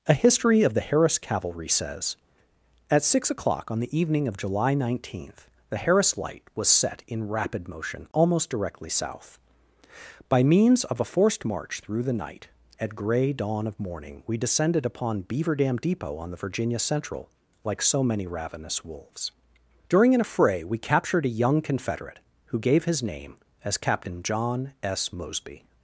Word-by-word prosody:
A 155 - +7
history 230 - +6
of - - +3
the - - +1
Harris 160 +2 +3
Cavalry 85 -7 -5
says: - - 0 0.7
At 150 0 +4
six 255 - +4
o'clock 295 - -3
on 115 0 -3
the 140 +6 -3
evening 155 -4 +1
of 110 - -4
July 100 +7 0
nineteenth 125 -4 -5 0.2
the - - -4
Harris - - +4
Light - - -8
was - - +2
set - - +6
in 110 -2 -6
rapid 105 -4 -4
motion 90 - -9
almost 165 0 +3
directly 100 -4 -5
south. - - -4 0.9
By 130 -1 +4
means 215 - +6
of - - -5
a - - +2
forced 205 - +2
march 100 -9 -5
through 110 +4 -4
the 125 -1 -2
night, 100 - -10 0.3
at 110 -1 -6
gray 120 +6 +1
dawn 110 -4 -4
of 110 -1 -9
morning 80 -8 -10
we 115 0 -3
descended 155 +4 +2
upon 110 -6 -5
Beaver 160 +7 -1
Dam 135 -3 +1
depot 160 - -4
on 85 +2 -10
the 90 - -13
Virginia 115 +5 -3
Central, 150 +4 -3 0.3
like - - -3
so 140 - +5
many 110 -7 0
ravenous 80 -2 -6
wolves. - - -9 0.6
During 235 +9 +7
an 245 - +4
affray 95 - +2
we 115 +7 -4
captured 150 +4 +1
a 115 -3 -5
young 130 +6 +3
Confederate, 135 -5 -5 0.3
who 120 - -4
gave 145 +8 +3
his 165 -6 0
name 70 - -8 0.3
as - - +1
Captain 90 -2 -3
John 120 +6 -3
S. 95 -2 -2
Mosby. - - -8
120 Hz, 170 wpm, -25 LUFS, 100-155 Hz, 0.9 s, A